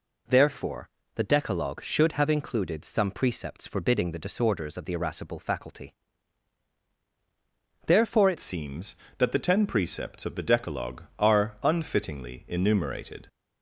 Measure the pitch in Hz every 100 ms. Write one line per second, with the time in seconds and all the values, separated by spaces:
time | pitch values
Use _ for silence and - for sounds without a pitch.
0 | _ _ _ 127 143 - 82 64 - _
1 | _ - 104 143 - 90 71 71 - -
2 | 156 - 143 151 - 113 85 78 - -
3 | 101 - 127 - 76 - - 101 90 117
4 | 90 80 85 - 117 101 76 87 85 87
5 | 82 - 80 82 - 95 82 - 69 _
6 | _ _ _ _ _ _ _ _ _ _
7 | _ _ _ _ _ _ _ _ - 185
8 | 226 220 196 175 - 87 73 73 104 -
9 | - _ 123 151 - 196 202 107 87 -
10 | 58 - - 92 78 - - 71 60 64
11 | - - 107 104 107 - 143 170 160 104
12 | - 71 62 65 - 87 95 107 73 52
13 | - - - _ _ _